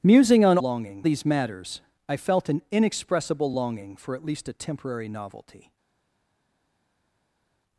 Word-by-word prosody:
Musing 235 +3 +8
on 185 -2 +7
longing 115 -6 -6
these 150 +2 -1
matters, 125 - -3 0.3
I 145 - -3
felt 185 +5 -1
an 150 0 -1
inexpressible 165 -9 -1
longing 115 -6 -6
for 130 +7 -9
at 145 - -18
least 150 -2 -7
a - - -8
temporary 130 -7 -8
novelty. 105 -2 -15
140 Hz, 125 wpm, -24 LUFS, 115-175 Hz, 0.3 s, Musing